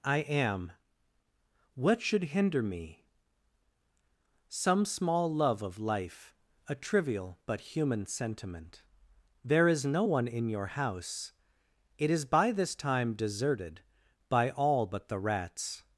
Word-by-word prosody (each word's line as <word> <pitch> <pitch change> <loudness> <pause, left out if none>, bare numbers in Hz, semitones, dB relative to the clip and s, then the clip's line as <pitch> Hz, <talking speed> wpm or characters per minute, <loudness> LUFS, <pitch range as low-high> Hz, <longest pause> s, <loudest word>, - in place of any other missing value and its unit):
"I 140 +1 +2
am. 125 - 0 1.0
What 210 - +3
should 190 -9 0
hinder 195 -10 +3
me?" 85 -5 -8 1.4
"Some 185 +3 +3
small 170 -4 0
love 145 -8 +2
of 95 -3 -8
life 105 -5 -5 0.3
a 145 - -3
trivial 125 - -1
but 110 -2 -6
human 125 -11 0
sentiment. 95 -6 -7 0.6
There 165 +3 +6
is 160 -4 +3
no 155 +9 +2
one 130 - +2
in 115 -1 -3
your 100 -3 -3
house. 105 -8 -5 0.6
It 150 +1 +1
is 165 -3 +2
by 225 - +5
this 190 -5 -1
time 125 -5 0
deserted 105 - -2 0.5
by 120 +1 +4
all 140 -4 +2
but 100 - -9
the 100 - -3
rats." 95 -4 -3
125 Hz, 130 wpm, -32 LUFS, 100-155 Hz, 1.4 s, There